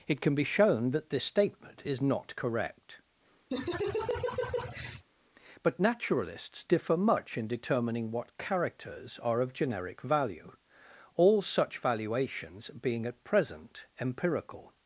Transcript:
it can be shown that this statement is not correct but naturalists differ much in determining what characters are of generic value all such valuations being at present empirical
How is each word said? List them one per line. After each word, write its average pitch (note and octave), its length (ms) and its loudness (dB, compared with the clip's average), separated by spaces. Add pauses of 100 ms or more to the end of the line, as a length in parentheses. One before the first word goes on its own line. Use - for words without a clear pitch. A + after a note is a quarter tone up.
it D3 140 0
can D3 140 4
be C#3+ 80 2
shown C3 480 4
that D3+ 180 -2
this - 140 0
statement - 640 0
is C3+ 160 -2
not C3+ 340 0
correct - 640 -4 (2500)
but - 180 0
naturalists D#3 840 -2
differ E3 340 2
much G3 400 2
in A2+ 100 -4
determining A#2 640 0
what - 260 -6
characters - 840 -6
are A#2+ 200 2
of B2+ 120 0
generic G2 480 -4
value B2+ 560 -2 (580)
all G3+ 260 6
such - 380 0
valuations A2 920 -2
being A#2 380 -2
at - 180 -10
present - 640 -2 (140)
empirical B2+ 760 -4 (120)